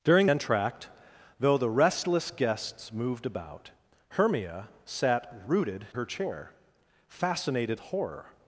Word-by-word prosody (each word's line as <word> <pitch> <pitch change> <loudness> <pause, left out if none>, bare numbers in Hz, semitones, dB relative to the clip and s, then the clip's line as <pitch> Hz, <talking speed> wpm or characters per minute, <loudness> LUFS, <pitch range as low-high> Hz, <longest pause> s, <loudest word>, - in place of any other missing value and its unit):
During 180 +5 +8
entr'acte, 135 - +1 0.5
though 140 +2 +6
the 125 -4 +1
restless 170 +6 +3
guests 115 -5 -3
moved 120 +2 -4
about, - - -8 0.4
Hermia - - 0 0.2
sat 120 -2 -1
rooted 135 - 0
her 120 +1 -4
chair, 195 +9 -6 0.5
fascinated 145 - -1
horror. - - -6
125 Hz, 105 wpm, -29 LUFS, 115-170 Hz, 0.5 s, During